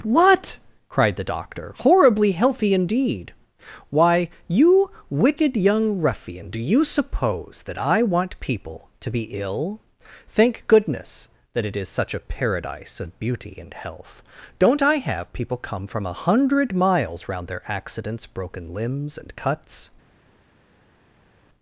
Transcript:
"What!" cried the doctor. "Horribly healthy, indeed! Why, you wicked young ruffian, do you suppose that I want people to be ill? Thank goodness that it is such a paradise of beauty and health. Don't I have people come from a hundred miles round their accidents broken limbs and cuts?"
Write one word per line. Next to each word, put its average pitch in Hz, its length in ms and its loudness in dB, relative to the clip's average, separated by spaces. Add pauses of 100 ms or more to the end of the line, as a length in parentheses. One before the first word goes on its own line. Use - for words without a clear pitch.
"What!" 359 540 4 (320)
cried 110 260 2
the 95 80 -6
doctor. 85 540 -8
"Horribly 240 540 4
healthy, 202 420 0
indeed! 185 600 -2 (580)
Why, 170 380 4 (180)
you 349 420 6 (220)
wicked 269 440 2
young 208 440 2
ruffian, 90 500 -4
do 101 80 -8
you 165 260 2
suppose - 840 -2
that 90 100 -8
I 160 240 0
want 180 380 -2
people - 500 -8 (100)
to - 120 -6
be 113 140 -2
ill? 107 540 -6 (480)
Thank 226 380 2
goodness - 640 2 (240)
that 107 140 -2
it 101 100 -6
is 95 100 -2
such - 280 -2
a - 100 -8
paradise 80 760 -6
of 85 200 -10
beauty 113 400 -6
and 80 160 -18
health. - 480 -14 (340)
Don't 247 240 4
I 285 140 2
have 98 380 -6
people 123 240 -4
come 98 280 -8
from 104 220 -6
a 87 100 -8
hundred 269 580 2
miles 165 520 0
round 90 200 -6
their 90 200 -8
accidents 107 580 -6
broken 90 480 -10
limbs 135 460 -4
and - 160 -18
cuts?" - 560 -4 (1700)